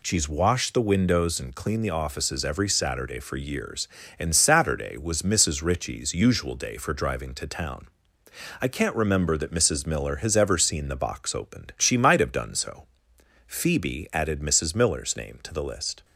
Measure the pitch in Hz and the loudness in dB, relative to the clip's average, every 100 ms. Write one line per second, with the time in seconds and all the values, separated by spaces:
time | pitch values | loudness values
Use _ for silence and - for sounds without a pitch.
0 | - 90 76 76 98 127 - 127 110 98 | 0 -2 0 2 4 4 2 0 4 4
1 | 90 87 85 - 64 - 104 110 110 80 | 4 4 2 -2 -8 -6 -2 -2 0 -2
2 | 78 71 - 67 67 76 101 - 78 64 | -4 -4 -4 -2 -4 -2 0 0 0 -4
3 | 64 62 - 67 71 69 50 - - - | -6 -8 -8 -8 -6 -6 -6 -8 -10 -12
4 | - - 82 78 - 160 139 62 52 57 | -20 -6 0 4 6 6 4 -2 -4 -8
5 | 80 80 92 110 - 73 80 87 - 60 | -4 -2 2 4 4 2 0 0 -2 -6
6 | 62 85 117 107 64 65 55 53 - 73 | -6 4 4 4 -2 -8 -10 -8 -6 -2
7 | 71 65 67 64 - - 80 50 - _ | -2 -2 -8 -10 -10 -6 -8 -8 -16 _
8 | _ _ - - - - 127 - 220 113 | _ _ -20 -18 -16 -4 -4 0 0 2
9 | 107 95 85 80 76 85 - 76 80 78 | 4 4 4 0 -2 0 2 2 -2 -2
10 | 71 71 110 107 101 85 - 80 69 67 | -2 -2 2 4 4 4 2 0 -4 -4
11 | 52 - - - - - - - - 123 | -4 -4 -6 -6 -8 -14 -18 -2 2 4
12 | 131 175 65 62 55 - - - - _ | 6 4 2 -2 -4 -4 -6 -10 -20 _
13 | _ _ _ _ _ - 170 165 67 64 | _ _ _ _ _ -2 2 2 0 -6
14 | 90 80 78 73 76 - 82 87 120 65 | -4 -2 -2 -2 2 2 2 2 2 2
15 | - - 52 - - 76 71 57 - - | -4 -6 -8 -12 -10 -6 -6 -6 -8 -8
16 | _ | _